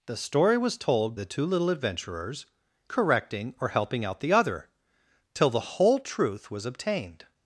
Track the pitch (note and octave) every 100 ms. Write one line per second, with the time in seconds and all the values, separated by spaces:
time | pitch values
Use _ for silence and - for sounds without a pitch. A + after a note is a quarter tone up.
0 | - A#2 - C#3+ F#3+ A#3+ A#3+ - - A#2+
1 | A2 A2+ G2+ - D#3+ F3+ F3 E3 B2 F2+
2 | - E2+ F2+ C#3+ - _ _ _ _ -
3 | F#3 A#2+ - G#2 A#2 - B2+ A2+ G#2 B2
4 | G#2 F#2+ D3 G#3 E3+ E2+ - _ _ _
5 | _ _ _ - D3 A2+ - - G3 C4+
6 | - - C#3 G2+ - G#2 A2 B2+ G#3+ G3
7 | F#2 D#2+ - _